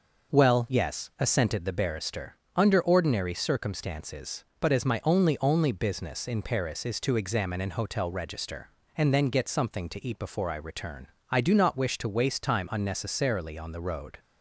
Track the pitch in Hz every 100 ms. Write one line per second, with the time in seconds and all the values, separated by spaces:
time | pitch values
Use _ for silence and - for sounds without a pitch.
0 | _ _ _ 139 135 120 120 127 82 -
1 | - _ 131 - 113 104 90 90 90 78
2 | - 82 65 _ _ - 208 190 - 180
3 | 160 110 90 87 - 135 107 92 92 78
4 | - 73 69 - _ _ 160 131 131 117
5 | 156 185 175 139 139 165 156 95 107 92
6 | - - - 113 - 113 82 76 123 107
7 | - 117 92 110 95 90 95 90 110 -
8 | 90 92 82 - - 71 - _ _ -
9 | 151 139 139 135 - - 123 - 85 101
10 | 127 110 95 - 90 76 80 - 90 69
11 | 65 _ _ 127 127 208 180 - 131 -
12 | 113 104 135 - - 110 87 107 101 92
13 | - - 139 104 78 78 82 82 87 78
14 | 71 - _ _